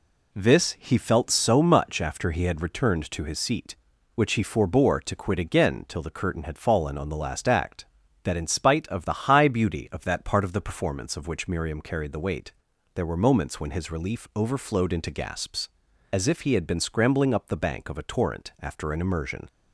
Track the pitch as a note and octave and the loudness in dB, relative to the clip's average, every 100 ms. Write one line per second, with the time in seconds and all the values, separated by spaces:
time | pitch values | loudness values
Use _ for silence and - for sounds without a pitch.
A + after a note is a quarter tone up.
0 | _ _ _ G#2 G2+ D#3+ - - - A#2 | _ _ _ 0 6 6 4 -6 0 0
1 | - A#2 - - - B2 E3+ C#3 - - | 4 2 4 0 4 4 6 4 4 -4
2 | D#2 - F2+ D#2+ F2 D#2 E2+ - B2+ E2+ | -6 -4 -4 0 0 0 -4 0 0 0
3 | D2 - D2+ D#2 - G#2+ - - _ _ | -2 -8 -6 -6 -4 -4 -6 -20 _ _
4 | _ - G#2+ - G2+ A#2 G2 A#2+ B2 C#2 | _ -2 0 0 0 2 4 6 4 2
5 | - - - E2+ E2 D#3+ C3 A#1+ - F2 | -4 -8 -2 -2 2 2 2 0 -8 -8
6 | D2+ - F#2+ - D#2 D2+ - G#2+ D2 C#2+ | -8 -4 -4 -4 -8 -4 2 2 2 -4
7 | D2 D2+ C#2+ C2+ - A#2 - - - _ | -6 -6 -6 -4 2 2 0 -12 -20 _
8 | _ _ - E2+ E2 - C3 D#3 - G2 | _ _ -4 -4 -2 2 2 2 -2 -6
9 | E2+ E2 - C#3+ D3+ A#2 G#2+ D2 B1 D#2 | -4 -6 4 6 6 4 0 0 -10 -6
10 | - F2 - G#2 F#2+ G2 - - F2+ C#2 | -2 -2 2 2 2 -4 -6 -4 -4 -4
11 | A#1+ - D2+ D#2 - E2 D#2+ D2+ - E2+ | -6 -8 -6 -6 -4 -2 -2 -6 -6 -6
12 | D2 D2+ F#2 D#2+ - _ _ _ _ - | -4 -4 -4 -4 -8 _ _ _ _ -6
13 | E2 E2+ A#2 B2+ C#2 - D2+ E2 D#2+ E2 | -4 2 4 4 0 -6 -6 -6 -6 -6
14 | F2+ A#2+ - G#2 A2 C3+ - G2+ F2+ F2 | -4 -6 -6 -4 -2 -2 -2 0 0 0
15 | - C#2+ A#1 - - - - _ _ _ | -4 -6 -8 -8 -8 -8 -10 _ _ _
16 | _ G2 G2+ E3+ C#3+ A2+ D#2+ E2+ - - | _ 0 0 0 2 0 0 -4 -2 2
17 | A#2+ C3+ C#3 G#2 - F2 E2+ A#1+ - D2 | 4 4 2 2 -2 -4 -2 -4 -8 -10
18 | - - F#2 G1+ - _ D2 - D#2 D#2 | -6 -2 -2 -2 -14 _ -12 -8 -4 -2
19 | F#2 F2 C2+ - - _ _ | -2 -2 -4 -10 -14 _ _